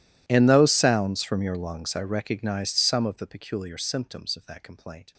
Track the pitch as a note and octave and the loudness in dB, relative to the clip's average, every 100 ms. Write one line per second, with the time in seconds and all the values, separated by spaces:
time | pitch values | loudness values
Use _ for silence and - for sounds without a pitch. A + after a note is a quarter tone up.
0 | _ _ - B2 B2 C3+ D3 - C3 A2+ | _ _ 2 6 8 8 6 4 4 2
1 | G2 F#2+ - G2 G2 F2+ F2 D#2+ E2 F2+ | 0 -4 -4 -2 -2 -4 -6 -8 -8 -8
2 | F#2+ G#2 - G#2 G#2+ G2 G2 - - B2 | -6 -6 -6 -6 -4 -4 -4 -2 0 0
3 | A#2 - - G2+ - G#2+ F#2 E2+ - C3+ | -2 -6 -14 -14 -10 -8 -8 -10 -6 -6
4 | A#2+ - A2 - - E2 - F2+ F2+ E2 | -8 -12 -10 -12 -12 -18 -18 -18 -18 -18
5 | F2+ | _